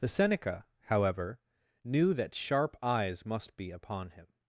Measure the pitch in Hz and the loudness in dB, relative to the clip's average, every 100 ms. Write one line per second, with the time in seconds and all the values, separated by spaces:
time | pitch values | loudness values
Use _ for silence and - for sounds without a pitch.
0 | 127 - 202 208 98 90 - _ - 107 | -2 2 2 2 -2 -6 -12 _ 2 4
1 | 98 95 90 120 _ _ _ _ 120 143 | 4 2 -6 -8 _ _ _ _ -2 2
2 | 180 147 - - - 139 147 - 120 120 | 2 2 -2 -6 -2 0 0 -2 0 0
3 | 98 87 110 110 - - 92 87 - 98 | 0 -4 -4 -6 -6 -10 -10 -10 -8 -8
4 | 90 101 85 _ | -8 -14 -20 _